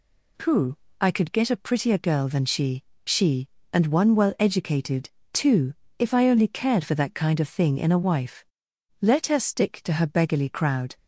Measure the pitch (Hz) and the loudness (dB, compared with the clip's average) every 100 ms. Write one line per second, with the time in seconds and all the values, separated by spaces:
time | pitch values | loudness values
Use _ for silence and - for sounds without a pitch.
0 | _ _ _ - - 269 131 143 - _ | _ _ _ -6 0 0 0 -6 -20 _
1 | 190 180 165 220 226 247 - 247 240 196 | -2 0 -2 -2 -2 -4 -2 -2 0 0
2 | 175 147 135 139 135 - 139 131 _ - | 0 0 0 -2 -2 -2 -2 -4 _ -16
3 | - - 180 131 135 - _ 180 156 156 | -6 0 2 0 -4 -16 _ 0 2 2
4 | 214 214 202 - 208 185 - 143 - 131 | 2 4 2 2 0 0 -2 -4 -2 -6
5 | - _ _ - 285 214 131 - - _ | -6 _ _ -2 2 2 0 -6 -20 _
6 | 240 247 254 240 214 - 262 220 - 147 | -2 2 4 4 2 0 -2 -2 0 -2
7 | 143 - 156 156 151 - 165 135 160 175 | -2 -2 0 0 -2 0 0 0 2 2
8 | 185 156 123 - _ _ _ _ _ _ | 2 -2 -4 -12 _ _ _ _ _ _
9 | 202 285 - 294 - - 226 - - 156 | 2 2 2 -2 -2 -2 -4 -4 -4 -2
10 | 160 170 160 147 139 - 156 131 127 - | 0 0 0 0 -2 -2 -2 -2 -6 -12